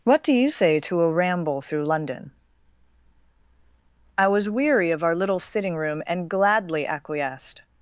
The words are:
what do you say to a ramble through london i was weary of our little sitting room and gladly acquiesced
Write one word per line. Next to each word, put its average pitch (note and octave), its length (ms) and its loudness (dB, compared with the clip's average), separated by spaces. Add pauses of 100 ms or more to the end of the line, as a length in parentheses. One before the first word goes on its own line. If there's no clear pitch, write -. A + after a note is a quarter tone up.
what C#4 200 4
do D4+ 100 2
you B3+ 160 4
say D#3 300 2
to F3 220 -2
a E3 100 4
ramble E3 500 0
through D3+ 240 -4
london D3 480 -4 (1900)
i G3 100 4
was G3+ 220 2
weary A3+ 420 2
of D#3+ 120 -2
our E3 120 2
little F#3+ 240 0
sitting F#3+ 360 -4
room D#3 300 -4
and F3 240 -4
gladly F#3+ 560 0
acquiesced D3 760 -6 (200)